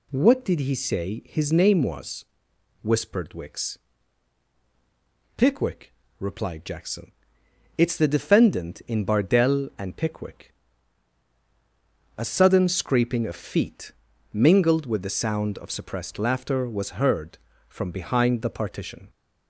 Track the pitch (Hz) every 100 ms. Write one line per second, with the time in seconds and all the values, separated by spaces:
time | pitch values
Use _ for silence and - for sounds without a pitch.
0 | _ 131 180 254 220 165 135 131 - 95
1 | 87 107 - - 147 165 196 190 110 71
2 | - - - _ _ _ _ _ 107 113
3 | - 95 82 85 73 - - - _ _
4 | _ _ _ _ _ _ _ _ _ _
5 | _ _ _ - 269 277 101 - - _
6 | _ _ 95 - 95 80 - 85 - -
7 | - _ _ _ _ _ _ - 170 -
8 | 156 139 - 208 233 107 85 - - 110
9 | 98 107 95 120 127 139 139 - 95 -
10 | 160 - - - - _ _ _ _ _
11 | _ _ _ _ _ _ _ _ _ _
12 | _ - 117 - 185 185 185 - - 127
13 | 120 120 110 - - 170 123 - - _
14 | _ _ _ 104 131 196 165 160 139 107
15 | 95 - 113 107 107 98 - - - 95
16 | - - 110 127 - 131 123 104 98 92
17 | 135 90 80 - _ _ _ - 95 87
18 | 82 123 120 120 117 - 104 - 92 -
19 | 98 _ _ _